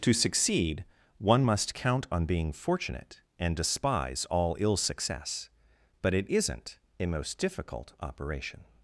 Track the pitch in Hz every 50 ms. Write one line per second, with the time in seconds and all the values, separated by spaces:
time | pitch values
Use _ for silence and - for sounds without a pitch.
0 | - 131 113 - - - - - - - 208 143 87 80 76 - - - _ _
1 | _ _ _ _ 110 98 117 127 135 120 107 101 - - - - - 127 123 131
2 | 123 - - 87 82 78 90 85 80 76 76 - - - 180 180 - - 67 -
3 | - _ - - _ _ _ - 87 85 82 78 78 - - - - 139 131 87
4 | 65 64 67 - - - 87 87 87 85 82 - 101 107 101 90 - - - -
5 | - - 78 - - - - - - - _ _ _ _ _ _ _ _ _ _
6 | - 95 90 95 101 - 185 214 - - 62 57 _ - - _ _ _ _ -
7 | 95 87 85 76 69 - - - 190 - - - - - 71 58 60 - - _
8 | 87 71 67 - 71 71 76 67 - - - - - _ _ _